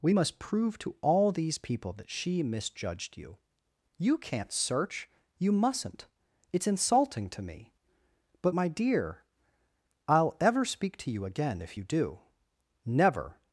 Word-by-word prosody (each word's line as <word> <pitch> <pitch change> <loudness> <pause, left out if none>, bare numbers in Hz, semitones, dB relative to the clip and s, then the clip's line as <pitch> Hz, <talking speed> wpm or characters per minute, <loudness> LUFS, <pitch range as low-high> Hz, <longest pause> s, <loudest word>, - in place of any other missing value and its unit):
We 165 +4 +4
must 185 -7 +3
prove 220 +1 -1
to - - -8
all 190 +7 +5
these 160 -4 -2
people 110 -7 -6
that 110 +2 -17
she 175 -1 -2
misjudged 110 -5 -5
you." - - -16 0.6
"You 250 - +3
can't 330 - -6
search - - -1 0.3
you 190 +3 +2
mustn't! 245 +5 0 0.5
It's 180 +3 0
insulting 205 - +3
to 100 - -9
me!" 85 -4 -14 0.7
"But 180 0 +2
my 180 0 +1
dear" 225 +10 -1 0.8
"I'll 155 +1 +5
ever 235 +8 +5
speak 195 -4 -3
to 130 - -6
you 105 -4 -5
again 95 - -3
if 90 +5 -12
you 100 - -9
do! 155 +10 -1 0.6
Never!" - - +3
175 Hz, 145 wpm, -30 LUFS, 125-205 Hz, 0.8 s, all